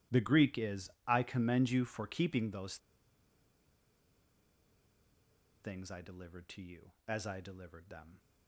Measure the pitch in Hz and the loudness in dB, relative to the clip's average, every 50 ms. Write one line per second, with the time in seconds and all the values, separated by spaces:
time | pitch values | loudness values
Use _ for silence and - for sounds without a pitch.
0 | _ _ 117 127 104 104 139 160 147 127 - 120 113 104 101 98 92 - - _ | _ _ 2 2 4 6 8 8 8 6 4 -4 -4 -2 -4 -6 -8 -12 -18 _
1 | _ - 120 123 123 - - 127 117 117 123 127 131 120 127 127 123 - - - | _ 4 4 4 4 2 0 2 2 4 6 4 4 4 4 2 2 0 -4 -8
2 | 107 104 - - 170 165 - 123 113 107 98 98 95 95 - - _ _ _ _ | -8 -6 0 0 0 2 2 0 -2 -2 -4 -6 -8 -8 -10 -12 _ _ _ _
3 | _ _ _ _ _ _ _ _ _ _ _ _ _ _ _ _ _ _ _ _ | _ _ _ _ _ _ _ _ _ _ _ _ _ _ _ _ _ _ _ _
4 | _ _ _ _ _ _ _ _ _ _ _ _ _ _ _ _ _ _ _ _ | _ _ _ _ _ _ _ _ _ _ _ _ _ _ _ _ _ _ _ _
5 | _ _ _ _ _ _ _ _ _ _ _ _ - 104 98 92 92 92 95 87 | _ _ _ _ _ _ _ _ _ _ _ _ -10 -8 -8 -8 -8 -10 -10 -12
6 | 87 - 90 90 90 85 87 90 85 - - 104 92 87 87 82 - 95 _ _ | -12 -14 -14 -14 -14 -14 -14 -16 -16 -14 -14 -14 -12 -12 -14 -16 -18 -20 _ _
7 | _ - 110 107 101 107 95 95 90 98 92 92 90 85 - 82 85 98 90 80 | _ -4 -4 -2 -2 -6 -8 -8 -10 -12 -14 -14 -16 -16 -18 -20 -16 -16 -16 -16
8 | 78 80 90 98 _ _ _ _ _ | -16 -18 -20 -20 _ _ _ _ _